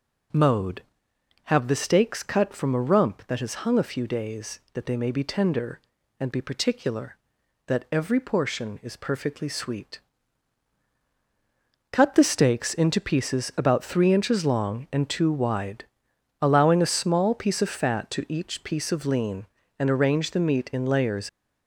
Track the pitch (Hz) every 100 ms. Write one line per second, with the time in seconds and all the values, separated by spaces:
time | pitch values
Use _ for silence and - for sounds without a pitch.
0 | _ _ _ 151 147 113 95 90 _ _
1 | _ _ _ _ - 151 123 139 - 180
2 | 226 - - 196 202 - 139 123 127 202
3 | 143 92 - 123 120 - 233 240 - -
4 | 120 120 110 110 107 - _ - 123 120
5 | 120 131 135 - 190 131 117 - _ _
6 | _ _ 131 127 - 131 - 240 135 113
7 | 127 - _ _ _ _ - 127 - 156
8 | 165 247 254 196 139 - 113 104 120 -
9 | - 139 147 - 151 - - 110 - -
10 | _ _ _ _ _ _ _ _ _ _
11 | _ _ _ _ _ _ _ _ _ -
12 | 285 - 294 - 131 120 - - 165 196
13 | - 147 - 131 - - 131 123 - 180
14 | 180 196 202 220 160 120 104 110 135 139
15 | 139 - 160 151 120 107 98 104 - _
16 | _ _ _ _ 143 143 151 170 170 -
17 | 175 170 196 233 208 185 196 - 135 110
18 | - - - 156 - - - 156 - 165
19 | 143 131 110 95 107 _ _ _ 139 135
20 | 139 151 160 180 165 131 - 131 131 135
21 | 123 101 - _ _ _